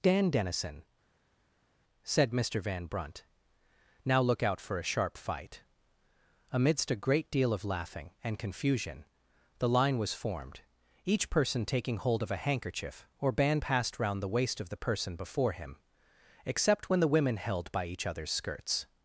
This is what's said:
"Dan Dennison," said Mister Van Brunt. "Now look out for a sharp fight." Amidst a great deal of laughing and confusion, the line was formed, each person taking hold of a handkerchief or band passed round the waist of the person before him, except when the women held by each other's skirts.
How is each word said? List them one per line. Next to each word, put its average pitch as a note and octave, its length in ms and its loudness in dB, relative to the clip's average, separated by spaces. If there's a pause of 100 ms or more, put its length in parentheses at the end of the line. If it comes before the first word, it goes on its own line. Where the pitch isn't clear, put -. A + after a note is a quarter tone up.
"Dan F#3+ 280 4
Dennison," F2+ 520 -2 (1200)
said C3+ 300 2
Mister A#2 300 0
Van F2+ 240 -4
Brunt. D#2 400 -8 (800)
"Now C3 160 4
look B2 200 2
out G2+ 200 0
for F#2 180 -4
a - 100 -4
sharp G2 280 0
fight." - 460 -8 (880)
Amidst C3+ 400 2
a B2 60 2
great C#3 340 0
deal C3 220 2
of G2+ 140 -2
laughing E2+ 480 -6 (100)
and A2 160 -2
confusion, G2 640 -2 (560)
the B2 80 2
line B2+ 300 4
was G#2 160 -2
formed, D2+ 480 -6 (420)
each - 260 0
person B2+ 360 2
taking A#2+ 320 -2
hold A2+ 240 2
of G2+ 100 -2
a - 100 -2
handkerchief - 640 -4 (140)
or C3+ 140 0
band C#3+ 300 2
passed B2+ 360 0
round G2+ 240 0
the G2 120 -2
waist B2 260 0
of F2+ 100 -8
the F2 60 -6
person F#2+ 400 -4
before G2 380 -2
him, C#2+ 260 -10 (680)
except - 420 0
when F#3 120 2
the D#3+ 100 4
women C#3 280 4
held F#2 340 -4
by F2+ 140 -2
each F2 200 -6
other's E2 240 -4
skirts. - 560 -4 (200)